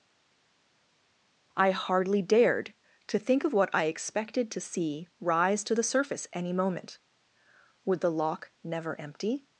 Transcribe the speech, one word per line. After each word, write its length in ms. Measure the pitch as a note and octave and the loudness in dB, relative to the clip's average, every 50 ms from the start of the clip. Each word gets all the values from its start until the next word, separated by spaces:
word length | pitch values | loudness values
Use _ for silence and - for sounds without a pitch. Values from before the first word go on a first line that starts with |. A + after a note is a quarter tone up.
| _ _ _ _ _ _ _ _ _ _ _ _ _ _ _ _ _ _ _ _ _ _ _ _ _ _ _ _ _ _ _ | _ _ _ _ _ _ _ _ _ _ _ _ _ _ _ _ _ _ _ _ _ _ _ _ _ _ _ _ _ _ _
I 140 | - F#3+ G3 | 2 2 4
hardly 500 | F#3 F#3 - - F#3 F#3 F#3 F#3 G3+ G3+ | 2 0 0 2 2 2 2 2 2 0
dared 520 | F3+ - G#3+ A3 A#3+ F3+ B2 G2 - - - _ _ _ _ _ _ | 4 4 6 6 6 6 4 0 -4 -8 -14 _ _ _ _ _ _
to 120 | - - G3+ | -4 -4 -2
think 240 | - - B3+ C#4 - | 2 2 2 2 2
of 100 | D#4+ C#4+ | 2 2
what 200 | G3 F#3+ - - | 2 2 4 2
I 120 | F#3 E3 | 0 0
expected 680 | D#3 D#3+ - - - _ G#3 A3 A3 - B3+ A#3+ A3 | 0 -2 -4 -10 -6 _ -6 -6 -2 -2 -4 -4 -2
to 100 | - F#3+ | -6 -10
see 460 | - - - F#3+ E3+ D#3 C#3+ D3+ F3 _ _ _ | -10 -6 -4 -4 -4 -2 -4 -6 -10 _ _ _
rise 440 | F3+ E3+ E3 E3 F3 F#3+ G#3 G#3 - | -2 0 2 4 4 2 2 0 0
to 100 | - A3+ | -2 0
the 80 | A3 A3+ | 0 0
surface 440 | - - C4 C#4+ - - - - - | 0 0 0 0 0 -6 -8 -8 -10
any 220 | - F3 F3+ F3 F3+ | -8 -6 -4 -2 0
moment. 460 | F#3 F#3 F#3+ F3+ - - - - - _ _ _ _ _ _ _ _ _ _ _ _ _ _ _ _ _ | 0 0 0 -2 -4 -8 -14 -20 -20 _ _ _ _ _ _ _ _ _ _ _ _ _ _ _ _ _
Would 160 | G3 F#3+ D#3+ | -2 0 2
the 100 | - F3 | 2 0
lock 400 | D#3+ D#3+ D#3 D#3 E3 - - - _ _ - | 0 0 0 -2 -2 -4 -10 -20 _ _ -10
never 360 | E3+ E3 E3 E3 E3 - - | -8 -6 -6 -6 -6 -8 -8
empty? 480 | D3 D3 D3 _ - G#3 C4 C#4+ _ _ _ | -10 -14 -10 _ -4 -4 -4 -4 _ _ _